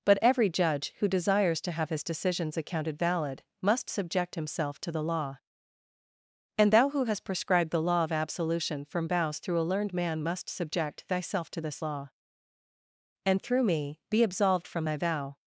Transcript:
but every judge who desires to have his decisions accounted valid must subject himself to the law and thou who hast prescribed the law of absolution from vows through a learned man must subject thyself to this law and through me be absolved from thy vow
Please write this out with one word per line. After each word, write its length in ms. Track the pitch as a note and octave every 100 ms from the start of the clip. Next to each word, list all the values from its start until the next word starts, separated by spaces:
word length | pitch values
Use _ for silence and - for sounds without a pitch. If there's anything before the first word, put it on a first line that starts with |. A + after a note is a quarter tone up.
but 140 | - G3+
every 280 | A#3 C4 G#3
judge 440 | E3 E3+ C#3+ - _
who 80 | G3+
desires 540 | F#3 E3+ G3+ F#3 D#3+
to 100 | -
have 180 | D#3+ D#3
his 140 | D#3
decisions 540 | - E3 F#3 F3 D#3 D#3+
accounted 400 | D3+ E3 D#3 D3+
valid 460 | F3 F3+ C#3+ C3+ _ _
must 280 | F#3+ A#3 -
subject 460 | - F3 F#3 F3+
himself 440 | - D#3 - D3 C#3+
to 100 | -
the 120 | D#3
law 340 | D#3 E3 C#3+ C3+ _ _ _ _ _ _ _ _ _ _ _ -
and 140 | G#3+
thou 180 | G#3+ C#4
who 160 | C#4+
hast 180 | A#3 G#3
prescribed 480 | - F#3 - F3+ E3
the 100 | E3
law 220 | E3+ F3
of 80 | D#3+
absolution 760 | D#3 D#3 - E3 E3 - C#3+
from 220 | C#3+ F3 E3
vows 320 | F3 D#3+ D3+
through 200 | - E3+
a 40 |
learned 300 | E3 G3 G#3
man 280 | F3 F3 D#3+
must 260 | D#3 F3+ -
subject 560 | - D#3+ F3+ D3+ - -
thyself 420 | F3+ - F#3 E3
to 100 | -
this 220 | D3+ -
law 300 | D#3 D3 C#3 _ _ _ _ _ _ _ _ _ _ _
and 160 | G3 F#3+
through 220 | - B3
me 360 | A#3 D#3+ C#3+ D3+ _
be 140 | A3
absolved 440 | A3 - G3 F#3 -
from 200 | F3
thy 120 | D#3+ D3+
vow 400 | E3+ D#3 C#3 C#3 _